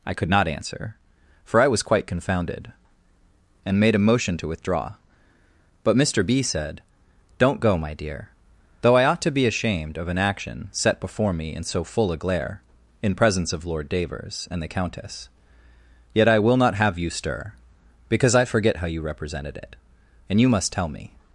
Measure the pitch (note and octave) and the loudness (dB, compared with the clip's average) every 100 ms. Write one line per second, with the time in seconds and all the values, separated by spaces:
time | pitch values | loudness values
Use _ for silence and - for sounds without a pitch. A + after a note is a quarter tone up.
0 | - F#2 F2 G2+ E2+ D2 - - A2 - | -8 -4 2 2 2 -4 -10 -10 -12 -14
1 | _ _ _ _ - A2+ C#3 G#2+ - G#2+ | _ _ _ _ 2 4 4 2 2 0
2 | - F2 - F#2 E2 - - - _ _ | 0 -6 -2 -2 -2 -8 -12 -20 _ _
3 | _ _ _ _ _ _ F#2+ G2 A2 G#2+ | _ _ _ _ _ _ -2 2 4 4
4 | G#2 A#2+ - E2+ D#2 D#2+ - E2+ - - | 4 2 0 -4 -6 -8 -4 -4 -4 -12
5 | _ _ _ _ _ _ _ _ - A2+ | _ _ _ _ _ _ _ _ 2 4
6 | D3 - F2+ C3 B2 E2 D2+ D#2+ _ _ | 2 2 2 0 0 -4 -6 -12 _ _
7 | _ _ _ _ B2+ A2 A2+ F2 D2+ D2+ | _ _ _ _ 2 4 2 2 -2 -8
8 | D2+ C#2+ - _ _ _ _ _ A#2+ B2+ | -10 -10 -14 _ _ _ _ _ 4 6
9 | C3 E3+ E3+ C#3 A#2+ - A2+ F2+ D#2 D#2 | 4 0 -2 0 0 0 -2 -2 -4 -8
10 | F2 F2+ G2+ G2 - A#1 - - A2+ - | -4 0 0 -2 -10 -12 -10 -2 0 0
11 | F#2 - G#2+ E2 D#2 D2+ F2+ F#2 D#2+ - | -6 -2 -2 -2 -6 -8 -4 -4 -4 -2
12 | G2+ D#2+ F2 F2+ C2 - _ _ _ _ | 0 -2 -2 -2 -4 -10 _ _ _ _
13 | G#2+ F2+ A2+ F#2+ E2 F2 E2+ D#2 C#2+ F2+ | -2 2 2 2 -4 -6 -6 -6 -2 -4
14 | D#2+ C2 F#2+ - - F2 E2+ G2 F2 - | -4 -8 -12 -14 -10 -8 -6 -4 -4 -6
15 | - - - _ _ - - _ _ _ | -14 -16 -18 _ _ -20 -20 _ _ _
16 | _ G#2+ A2 A2 G#2+ B2+ B2 G2+ G#2+ F2 | _ 4 6 6 4 4 4 4 0 0
17 | E2+ - D#2 B1 - - _ _ _ _ | -6 -4 -6 -8 -10 -18 _ _ _ _
18 | _ A2+ B2+ B2 B2 A#2 G#2+ - F2 E2 | _ 2 4 4 4 2 2 0 -4 -4
19 | D2+ D2+ D2+ D2+ C#2+ - - - _ _ | -6 -8 -8 -8 -10 -12 -16 -20 _ _
20 | _ _ - G2 B2+ G#2 - - E2 - | _ _ -2 4 4 4 0 -4 -4 -6
21 | - - _ | -16 -20 _